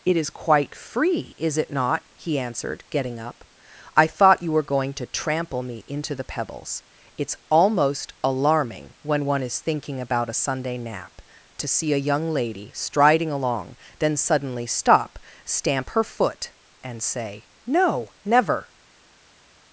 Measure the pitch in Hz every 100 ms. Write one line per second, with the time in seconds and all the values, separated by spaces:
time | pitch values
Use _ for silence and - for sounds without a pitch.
0 | - 170 151 - - 151 143 - - 240
1 | 330 294 127 - 160 143 - 143 127 156
2 | - - 175 143 123 117 127 156 - 147
3 | 127 117 113 - - _ - - - -
4 | 160 - 190 190 175 156 147 139 135 139
5 | 127 - - 156 170 127 127 117 - 143
6 | 143 131 127 - 110 60 - - _ -
7 | - - 143 - _ 156 196 208 139 143
8 | - - 135 131 147 160 123 92 69 -
9 | 147 147 143 139 127 - - 151 - 135
10 | 123 120 117 113 - 131 127 123 117 101
11 | 85 - - - - - 143 - 156 143
12 | 139 143 165 156 120 101 104 - - 147
13 | 143 160 160 143 127 117 87 - - -
14 | 151 147 - 151 135 123 120 - - 165
15 | 120 - - - - - 165 135 131 226
16 | 220 - 156 - - _ _ _ 131 117
17 | - 127 110 107 - _ - 320 370 139
18 | 110 _ 202 240 175 113 - _ _ _
19 | _ _ _ _ _ _ _